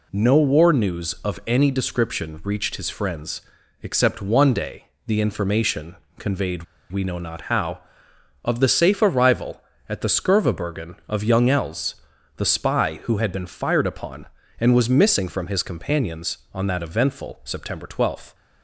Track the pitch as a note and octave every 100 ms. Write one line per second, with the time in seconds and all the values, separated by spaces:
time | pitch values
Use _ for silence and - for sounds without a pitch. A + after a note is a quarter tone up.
0 | _ G2 A#2 D3 C#3+ C#3+ E3+ C#3+ G2+ F2
1 | E2+ - G#2 F#2 - B2 C#3+ C3 - -
2 | A#2 - D#2+ D#2 G2 G#2 - - - -
3 | G2 D#2+ D#2 - _ _ _ _ - -
4 | A#2 - G2 A#2+ D3 G2+ D2 A#1+ _ _
5 | - G#2+ G#2+ - G2 G#2+ A2 - E2 -
6 | _ - G#2 F#2 F#2 F2+ E2+ _ _ F#2+
7 | F#2 F2 E2+ E2 - A#2 E2+ F2+ _ _
8 | _ _ _ _ - A#2+ B2+ - E3+ G3+
9 | G#3 C3 B2+ F#2 F2 - _ _ - G#2+
10 | G#2+ - - G3+ D#3+ F2 F2 E2 E2 -
11 | - G#2 G#2+ A2+ A#2+ C#3 D#2 D#2 - -
12 | _ _ _ - G2+ - C3+ C#3+ F2+ D#2+
13 | - G#2 G2 F2 F2+ - C#3 E3+ G2+ -
14 | D2+ C#2 - _ _ - B2 B2 A#2 B2+
15 | G#3 - F2+ - E2+ G2 - E2+ - D3
16 | G2+ D#2+ E2+ - _ F#2+ G2 F2+ E2 F#2+
17 | C#3 - A#1 - - D#2 - F2 E2+ -
18 | A2+ - - _ _ _